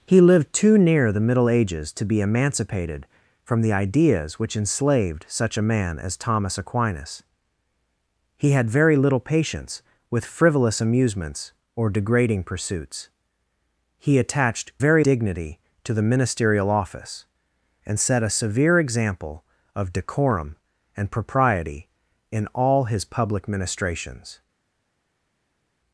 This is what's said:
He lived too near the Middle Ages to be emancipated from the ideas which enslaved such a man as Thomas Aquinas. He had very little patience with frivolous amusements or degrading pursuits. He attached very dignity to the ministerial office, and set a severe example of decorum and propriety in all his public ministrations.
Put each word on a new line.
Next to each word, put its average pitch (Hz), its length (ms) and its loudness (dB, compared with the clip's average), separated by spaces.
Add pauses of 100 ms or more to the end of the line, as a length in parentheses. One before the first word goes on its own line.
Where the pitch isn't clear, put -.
He 185 160 8
lived 175 320 6
too 214 240 6
near 160 340 4
the 98 80 0
Middle 120 300 2
Ages 92 440 0
to - 120 -6
be 104 160 0
emancipated 101 840 -4 (360)
from 113 180 -2
the 110 120 2
ideas 98 640 2
which 110 160 -4
enslaved 107 720 0
such - 300 -4
a 107 100 0
man 98 320 -2
as 92 180 -8
Thomas 104 400 -2
Aquinas. 101 680 -6 (1120)
He 147 140 2
had 123 180 2
very 151 260 4
little 135 240 2
patience 147 640 -4 (280)
with 117 160 -2
frivolous 143 560 2
amusements 110 720 -2 (220)
or 113 140 -2
degrading 110 540 0
pursuits. - 680 -10 (880)
He 139 200 2
attached 123 600 -2
very 156 260 4
dignity 101 580 -2 (240)
to 120 100 -6
the 107 100 0
ministerial 110 680 2
office, 101 560 -4 (600)
and 104 120 -4
set 123 240 0
a 110 80 -2
severe 127 500 2
example 107 680 -4 (280)
of 95 200 -6
decorum 95 640 -2 (400)
and 101 120 -4
propriety 95 800 -2 (440)
in 107 160 -2
all 135 380 0
his 107 200 -4
public 107 420 -4
ministrations. 90 960 -8 (1500)